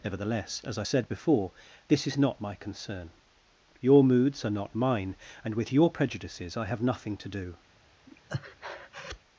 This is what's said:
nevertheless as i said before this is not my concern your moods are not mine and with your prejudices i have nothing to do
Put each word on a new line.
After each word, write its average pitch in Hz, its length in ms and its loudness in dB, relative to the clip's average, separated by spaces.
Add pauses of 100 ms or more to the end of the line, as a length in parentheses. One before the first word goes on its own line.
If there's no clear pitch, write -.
nevertheless 101 600 -4
as 113 120 -6
i 107 60 -4
said 120 300 0
before 107 440 0 (360)
this - 180 2
is 139 120 -2
not 139 220 2
my 104 140 -8
concern 92 560 -12 (680)
your 139 240 8
moods 127 400 4
are 113 60 -2
not 101 240 -4
mine 110 420 0 (280)
and 110 100 -6
with 110 180 -2
your 160 180 6
prejudices - 640 -6
i 113 100 -4
have 107 160 -4
nothing 113 360 -2
to - 100 -14
do 92 280 -8 (1800)